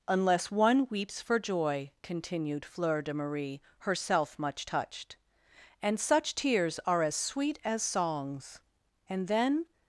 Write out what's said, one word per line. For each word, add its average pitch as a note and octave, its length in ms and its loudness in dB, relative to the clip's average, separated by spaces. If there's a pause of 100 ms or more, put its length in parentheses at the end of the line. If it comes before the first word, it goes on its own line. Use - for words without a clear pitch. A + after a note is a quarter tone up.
"Unless F#3 420 4
one A#3 400 6
weeps G3+ 320 -6
for A#3 160 0
joy," D3+ 540 0 (100)
continued D#3+ 640 -4
Fleur D#3+ 380 0
de D3 100 -4
Marie, D3 480 -4 (160)
herself F3+ 600 0
much D3 260 -4
touched, - 540 -6 (640)
"and G#3 180 0
such D4+ 360 2
tears F#3+ 500 2
are F3 160 4
as D3+ 160 0
sweet C#4+ 480 -4
as A3 180 -2
songs. C#3+ 800 -4 (480)
And F#3+ 180 -2
then C4 380 2 (240)